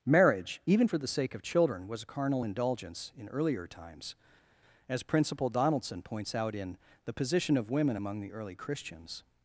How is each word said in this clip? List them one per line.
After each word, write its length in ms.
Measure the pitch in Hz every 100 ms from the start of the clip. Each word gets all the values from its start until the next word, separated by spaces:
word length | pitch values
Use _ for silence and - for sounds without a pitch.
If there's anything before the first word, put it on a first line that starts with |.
"Marriage, 580 | - 160 175 98 87 -
even 220 | - 208 247
for 120 | 160
the 100 | 131
sake 260 | - 131
of 80 | 123
children 440 | - 170 165 92 95
was 180 | 113
a 60 | 110
carnal 320 | - 139 135
indulgence" 720 | 113 98 123 123 90 87 - -
in 120 | 101
earlier 360 | 131 160 113 85
times, 480 | - 82 76 - - _ _ _ _ _ _ -
as 140 | 127
Principal 480 | - 156 147 143 131
Donaldson 500 | 120 143 143 - 92
points 320 | - 110 101
out 220 | 117 110
in 240 | 104 92 92 _ _ -
"The 80 |
Position 440 | - 131 175 - 139
of 140 | 104
Women 240 | 139 147
Among 260 | 104 101 104
the 120 | 98
Early 220 | 110 104
Christians. 720 | 92 - 147 - 82 82 - _ _